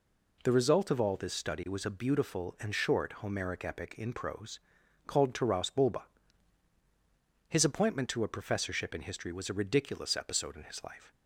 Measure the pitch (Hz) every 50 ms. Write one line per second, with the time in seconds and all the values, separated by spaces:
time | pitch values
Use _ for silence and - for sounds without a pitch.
0 | _ _ _ _ _ _ _ _ - 135 120 127 123 135 151 190 196 - 151 120
1 | 110 101 95 - - 87 - - - - 80 80 87 90 98 98 - 107 101 92
2 | 117 131 143 139 131 - - 95 87 95 - - - 107 104 - - - 143 95
3 | 76 - - - - 101 101 98 92 90 90 - - 85 - - 85 - - -
4 | 110 - - - - 78 76 - 101 - - - _ _ _ _ _ _ _ _
5 | _ - - 147 139 131 123 - 135 113 98 90 92 - _ 135 139 120 - -
6 | - _ _ _ _ _ _ _ _ _ _ _ _ _ _ _ _ _ _ _
7 | _ _ _ _ _ _ _ _ _ _ - 160 151 156 - - 196 220 - 139
8 | 127 - - 120 110 98 - 101 - - 117 104 - - - - - - - 82
9 | - - 90 - - 90 85 92 92 - 101 98 104 95 143 143 139 - 104 -
10 | 76 - - - - - - - - 73 - 76 - - - - - - - -
11 | - - _ _ _